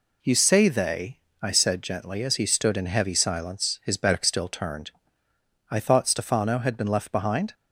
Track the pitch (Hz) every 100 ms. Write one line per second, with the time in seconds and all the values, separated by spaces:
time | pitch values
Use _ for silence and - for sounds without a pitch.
0 | _ _ - 120 - 190 214 117 85 85
1 | 95 - _ _ 104 - 107 92 - 90
2 | 87 98 127 - 104 - 113 98 90 107
3 | 95 87 - 85 85 95 - - - 98
4 | 101 92 - - 87 - 87 73 76 _
5 | _ _ _ _ _ _ _ 110 - 131
6 | - - - 117 104 123 123 113 104 104
7 | - 104 104 117 214 - _